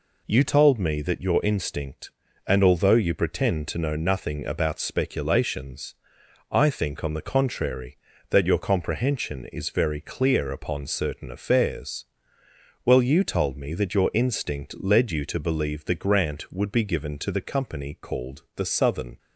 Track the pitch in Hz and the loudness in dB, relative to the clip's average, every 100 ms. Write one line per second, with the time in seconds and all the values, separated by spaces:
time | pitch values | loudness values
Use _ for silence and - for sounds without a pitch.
0 | _ _ - 110 - 147 151 117 85 76 | _ _ 0 2 4 6 6 4 0 0
1 | 76 - 90 87 101 104 - - 69 - | -2 -2 2 2 2 -2 -2 -6 -8 -12
2 | - _ _ _ - 101 98 85 98 117 | -20 _ _ _ 0 4 6 6 4 4
3 | 90 80 82 - 127 80 73 - 80 78 | 2 -2 -4 0 0 0 -4 -4 -2 0
4 | 87 95 82 73 57 78 80 76 - - | 0 -2 -2 -6 -6 -2 -2 -2 -4 -4
5 | 78 82 73 101 123 - 67 65 - _ | -2 -4 0 0 0 -6 -10 -12 -16 _
6 | _ _ _ _ _ 110 151 - 76 73 | _ _ _ _ _ 2 2 2 -4 -2
7 | 78 78 - 135 139 - 73 65 64 _ | -4 -4 0 0 0 0 -4 -4 -8 _
8 | _ _ _ 101 87 85 - 95 - 76 | _ _ _ 2 4 2 2 0 0 -2
9 | 131 139 - 67 57 69 - - 80 76 | -2 -2 -4 -8 -8 -8 -4 0 0 -2
10 | - - 135 113 69 69 - 73 71 - | -8 0 2 2 0 -6 -4 -4 -4 -4
11 | 76 69 65 60 - 127 92 60 - - | -4 -4 -10 -12 0 2 2 -2 -10 -12
12 | - _ _ _ _ _ _ _ - 127 | -14 _ _ _ _ _ _ _ 4 6
13 | 123 160 196 90 71 67 69 87 98 98 | 6 2 2 0 0 -2 -6 -2 0 2
14 | 92 110 123 - - 71 69 - 95 104 | 2 2 0 -2 -4 -6 -6 -6 2 4
15 | 123 78 71 85 82 80 76 76 - 87 | 4 -2 -2 -2 -2 0 -2 -4 -4 -2
16 | 98 101 80 73 - 90 104 120 107 82 | 2 2 0 -4 -8 -4 0 0 0 -2
17 | 76 71 - 95 - 139 131 71 71 71 | -2 -4 -2 -4 -2 -4 -4 -6 -6 -10
18 | - 67 64 69 _ - - - 127 92 | -6 -6 -6 -12 _ -6 -4 2 0 0
19 | 62 58 _ | -10 -12 _